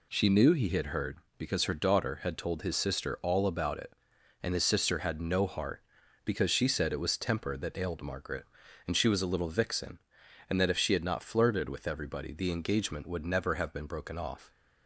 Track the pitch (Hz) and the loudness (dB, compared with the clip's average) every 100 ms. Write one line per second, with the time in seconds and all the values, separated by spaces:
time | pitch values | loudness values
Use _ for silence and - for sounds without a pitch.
0 | _ - 104 98 131 165 98 92 71 78 | _ 2 6 8 8 6 2 0 0 -4
1 | 71 73 _ _ - 95 - 78 95 98 | -4 -8 _ _ -4 -2 -2 0 2 2
2 | - - 90 82 87 82 98 - 101 - | 2 -4 -6 -4 -4 -2 -2 -2 -2 -2
3 | - - 87 92 101 82 73 73 - _ | -4 -4 0 2 2 0 -2 -4 -8 _
4 | _ _ _ _ - 90 - 101 - 82 | _ _ _ _ -2 0 2 2 0 0
5 | 85 78 82 92 98 - 71 - _ _ | -2 -4 0 2 2 -2 -6 -8 _ _
6 | _ _ - 98 95 - 131 - 78 73 | _ _ -4 0 2 2 2 2 0 0
7 | 80 - - 107 71 69 82 - 92 82 | -2 -2 -2 -2 -2 -6 -6 -4 -4 -4
8 | 69 67 - 67 - - - - - 87 | -8 -8 -8 -10 -10 -20 -20 -12 -4 2
9 | 117 98 92 90 85 80 - - - 90 | 4 2 0 0 0 0 0 -4 -8 -16
10 | _ _ - - - 92 92 90 - 92 | _ _ -20 -20 -2 2 4 2 4 2
11 | 87 85 - 113 117 104 71 67 - 76 | 2 -2 0 4 4 2 -4 -4 -4 -4
12 | 71 71 71 76 90 85 82 107 98 76 | -4 -6 -6 -2 -2 0 0 0 0 -6
13 | 78 85 80 92 90 82 80 - 76 80 | -6 -6 0 0 0 -2 -2 -4 -6 -8
14 | - 80 76 65 - _ _ _ | -6 -6 -6 -8 -16 _ _ _